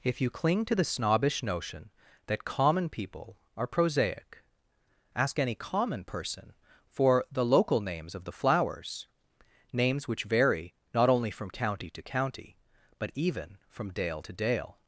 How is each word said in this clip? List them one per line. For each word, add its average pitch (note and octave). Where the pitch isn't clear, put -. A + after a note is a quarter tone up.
If -
you B2+
cling F#3
to A3+
the F#3+
snobbish A#2
notion F2+
that -
common D#3+
people -
are A#2+
prosaic, C#3+
ask B2+
any B2+
common F#3
person -
for B2+
the B2+
local C3+
names E2
of F#2
the -
flowers, -
names B2+
which A#2
vary G#2+
not A#2+
only A#2+
from G2+
county G#2
to -
county, -
but -
even A2
from G2+
dale E2
to F2+
dale. G#2